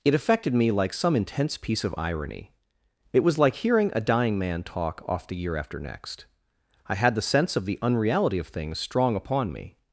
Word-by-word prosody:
It 145 +1 +5
affected 225 - +2
me 115 -1 +4
like 95 -2 0
some 175 -3 +2
intense 125 - -1
piece 110 -2 -3
of 100 -5 -3
irony. 80 -2 -6 0.6
It - - +5
was 170 -3 +2
like 145 -3 +5
hearing 225 -4 +3
a 110 - 0
dying 115 -2 +2
man 90 -2 -3
talk 85 -4 -6
off 90 -1 -4
the 95 - -7
year 90 -2 -4
after 75 - -7
next. - - -11 0.6
I - - -2
had 120 +3 +3
the 110 - -1
sense 140 - +2
of - - -1
the 100 -1 -4
unreality 115 -5 +2
of 80 - -6
things 80 -1 -7
strong 125 -4 +1
upon 130 +2 -2
me. - - -14
110 Hz, 205 wpm, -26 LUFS, 90-135 Hz, 0.6 s, It